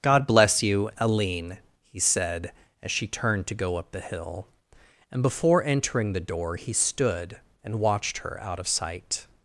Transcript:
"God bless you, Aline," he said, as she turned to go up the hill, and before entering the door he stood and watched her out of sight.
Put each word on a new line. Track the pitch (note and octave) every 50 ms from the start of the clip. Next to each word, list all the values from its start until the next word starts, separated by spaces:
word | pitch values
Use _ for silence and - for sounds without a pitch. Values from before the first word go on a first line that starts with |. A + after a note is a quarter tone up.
| -
"God | C#3 C#3 C#3 C#3
bless | - A2+ A2 G#2+ G#2 - - -
you, | G#2 G2+ G2+ G2+ G#2+ - -
Aline," | A2+ A2+ A2 G#2+ G#2 F#2 F2+ F2 E2+ E2+ F2+ - - _ _ _ _ _
he | - F#2
said, | - - - G2+ F2+ E2+ E2+ E2+ E2+ - - - - _ _ _ -
as | G#2+
she | - - A#2 G2+
turned | - - - A2+ G#2+ G2 F#2 -
to | G#2+
go | G2+ F#2+ F2+ F2
up | E2+ E2 _
the | - F#2+
hill, | - - - E2+ E2+ E2+ E2+ F#2 - _ _ _ _ _ - - - _ _ _ _ _
and | - C3
before | B2+ C3 - - - E3 E3+ F3 -
entering | D3 C#3 C#3 - - - B2 A2 G#2
the | F#2+ F#2
door | E2 - E2+ E2+ E2+ E2+ F2
he | E2+ - - G#2+
stood | - - - - - C3+ A#2 F2+ F2 F2 F#2+ - - _ _ _ _ -
and | G#2 A2 A2
watched | G#2 G#2+ G#2 G2+ - - - -
her | - - E2+ -
out | - G2 F2+ F2
of | F2+ -
sight. | - - - E2 F2 - - _ - - - _ _ _